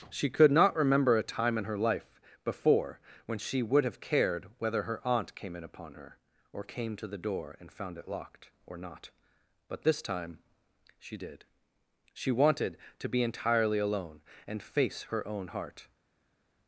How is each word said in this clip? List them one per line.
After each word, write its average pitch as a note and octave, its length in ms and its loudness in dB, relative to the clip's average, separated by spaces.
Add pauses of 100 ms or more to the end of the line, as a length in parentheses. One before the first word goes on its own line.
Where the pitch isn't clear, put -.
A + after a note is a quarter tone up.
She - 200 -2
could D3+ 220 8
not E3+ 240 6
remember C3+ 420 4
a G#2+ 60 2
time A#2 340 0
in G#2+ 80 -2
her G#2 120 -2
life G#2 420 -2 (240)
before, A2+ 560 2 (280)
when A2+ 100 -4
she C3 240 -2
would B2 220 2
have A#2+ 160 -4
cared F2+ 580 0
whether A2 260 -2
her A2 220 -6
aunt A#2+ 280 0
came F2+ 200 -10
in E2+ 100 -10
upon E2 300 -14
her, C#2 240 -18 (340)
or G2+ 120 -8
came A2+ 320 -6
to G#2 100 -8
the F#2+ 120 -8
door F2 420 -4
and E2+ 100 -16
found F2+ 280 -8
it - 100 -12
locked, F2+ 420 -10 (160)
or F2 120 -10
not, F2 320 -12 (580)
but - 140 -8
this D3+ 180 2
time E2+ 380 -6 (600)
she - 180 -12
did. E2 280 -12 (720)
She - 160 -2
wanted B2 460 2 (220)
to B2+ 100 -6
be B2 140 2
entirely A2+ 560 2
alone G2 440 -2 (240)
and G#2+ 160 -6
face - 420 -2
her A2 220 -6
own G2+ 220 -6
heart. - 400 -8 (800)